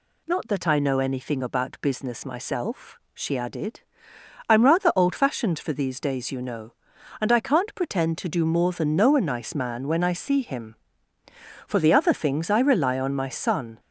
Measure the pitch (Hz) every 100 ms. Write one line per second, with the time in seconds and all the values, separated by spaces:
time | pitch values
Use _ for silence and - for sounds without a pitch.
0 | _ _ - 359 - 190 180 151 143 135
1 | 135 131 - 135 127 127 131 - 143 131
2 | 131 117 - 127 - 131 160 - - -
3 | _ - - 131 120 120 180 - _ _
4 | - - - - - 220 247 349 - -
5 | 180 - 277 - 208 165 - 135 135 127
6 | 143 131 117 127 127 117 113 _ _ _
7 | - - 214 240 - 311 415 - 349 190
8 | 165 160 175 175 160 165 175 175 151 156
9 | 240 294 170 120 - 143 123 120 135 165
10 | 180 175 - 277 240 123 110 - _ _
11 | _ _ - - - - - 196 156 220
12 | - - 147 143 165 208 262 214 135 131
13 | 135 139 135 - 247 180 117 110 _